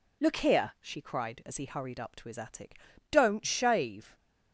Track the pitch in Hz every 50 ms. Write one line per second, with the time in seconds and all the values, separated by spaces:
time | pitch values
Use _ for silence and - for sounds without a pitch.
0 | _ _ _ _ 277 320 - - - 302 - - 101 113 - _ _ - - 156
1 | - - - 135 117 113 117 - - - - - 139 - - 147 131 127 123 -
2 | 117 - _ - - 120 110 117 110 - - - 101 - - - - - _ -
3 | _ _ - 294 262 214 202 220 - - - - 247 240 233 190 139 113 98 104
4 | - - - _ _ _ _ _ _ _